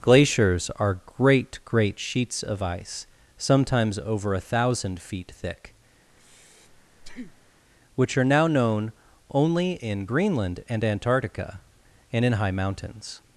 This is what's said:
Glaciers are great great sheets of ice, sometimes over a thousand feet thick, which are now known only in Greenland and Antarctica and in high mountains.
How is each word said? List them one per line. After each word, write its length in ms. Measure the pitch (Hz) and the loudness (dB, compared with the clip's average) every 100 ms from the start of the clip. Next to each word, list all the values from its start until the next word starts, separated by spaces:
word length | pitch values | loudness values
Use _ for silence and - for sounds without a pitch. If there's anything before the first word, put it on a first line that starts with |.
Glaciers 680 | - 131 147 - 101 87 - - | 8 8 8 4 4 2 -2 -2
are 200 | 104 90 | -2 -2
great 540 | - - 131 135 117 - | -8 2 4 4 2 -14
great 360 | - 117 104 - | -2 2 2 -2
sheets 420 | - 127 123 - | -4 -4 -4 -6
of 220 | - 101 | -6 -4
ice, 420 | 92 90 - - - _ _ _ | -4 -6 -10 -14 -16 _ _ _
sometimes 640 | - 139 135 127 110 101 | 2 2 4 0 0 -2
over 340 | 85 107 101 | -4 -4 -2
a 60 | 95 | -4
thousand 600 | - 120 123 120 98 90 | -2 -2 0 -2 -6 -8
feet 320 | - 95 90 | -10 -12 -12
thick, 420 | - 87 - - _ _ _ _ _ _ - - - - - _ _ - - 233 - _ _ _ _ _ - | -12 -12 -12 -18 _ _ _ _ _ _ -20 -20 -20 -20 -20 _ _ -18 -16 -16 -20 _ _ _ _ _ -2
which 200 | 127 139 | 0 2
are 80 | |
now 220 | 131 143 165 | 4 4 4
known 460 | 143 117 107 110 - _ _ _ | 2 2 0 -4 -10 _ _ _
only 420 | 139 156 170 180 | 0 2 2 -2
in 340 | 180 113 101 | -4 -6 -6
Greenland 600 | 95 131 208 147 95 90 - | -2 0 0 0 -2 -4 -6
and 140 | 113 | -2
Antarctica 760 | 110 101 120 131 110 - 87 - - _ _ _ _ | 0 0 0 0 -2 -8 -10 -12 -20 _ _ _ _
and 100 | 113 | 0
in 100 | 123 | 2
high 180 | 110 101 | 2 0
mountains. 680 | 95 95 98 - 117 - - _ | 0 -2 -4 -12 -14 -18 -18 _